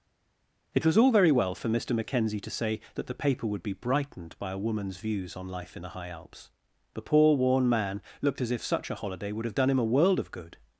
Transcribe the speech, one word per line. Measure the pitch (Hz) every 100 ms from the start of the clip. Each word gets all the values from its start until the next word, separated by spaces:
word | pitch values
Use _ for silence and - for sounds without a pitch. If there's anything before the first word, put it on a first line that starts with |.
| _ _ _ _ _ _ _
It | 135 160
was | 170
all | 262
very | 220 175
well | 131 95
for | - 117
Mister | 113 -
Mackenzie | 113 110 127 110 104
to | 107
say | - 110 110 -
that | -
the | -
paper | 127 143 135
would | 110 101
be | 104
brightened | 95 120 139 139 - 82 -
by | 95
a | 98
woman's | 107 107 98 90
views | 110 104 92 95
on | 92
life | 90 87 87
in |
the | 87
high | 92 87
Alps. | 82 82 - - _ _ _ _
The | -
poor | - 151 156
worn | 143 127 131 123
man | 117 98 101 - -
looked | 143 139
as | 120
if | 120
such | - 160 -
a |
holiday | 117 101 92 101
would | 104
have | 113
done | 107 131
him | 135
a | 113
world | 127 180 175
of | 98
good. | - 82 - _